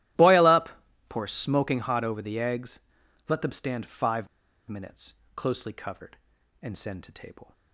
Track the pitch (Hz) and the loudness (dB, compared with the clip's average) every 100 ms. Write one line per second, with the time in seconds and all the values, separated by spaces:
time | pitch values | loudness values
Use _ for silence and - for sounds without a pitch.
0 | _ - 170 185 165 165 - - _ _ | _ 6 8 10 8 6 2 -20 _ _
1 | _ 117 101 - - 143 139 127 113 120 | _ -6 -4 -4 0 0 2 -2 -2 -2
2 | 113 107 104 110 120 123 123 - _ _ | -2 -4 -6 -4 -2 -4 -8 -16 _ _
3 | _ _ - 156 143 - 139 123 - - | _ _ -4 -2 -2 -4 -6 -6 -8 -2
4 | 120 113 101 _ _ _ - 101 95 - | 0 0 -6 _ _ _ -12 -12 -12 -16
5 | - _ _ - 131 123 113 - - 95 | -18 _ _ -6 -4 -4 -8 -10 -10 -12
6 | - - _ _ _ _ 139 95 110 92 | -16 -20 _ _ _ _ -12 -10 -10 -10
7 | - - - - - _ _ | -14 -18 -18 -20 -20 _ _